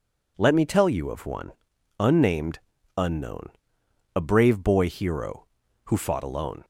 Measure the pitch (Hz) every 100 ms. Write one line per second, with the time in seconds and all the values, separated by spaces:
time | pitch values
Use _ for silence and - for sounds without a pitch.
0 | _ _ _ - 123 156 156 196 196 98
1 | 69 57 - 53 50 - _ _ _ -
2 | 104 165 113 82 78 80 _ _ _ -
3 | 90 80 60 50 - _ _ _ _ _
4 | _ 95 76 107 120 107 95 98 90 -
5 | 92 76 53 - _ _ _ _ - 107
6 | - 67 67 67 71 50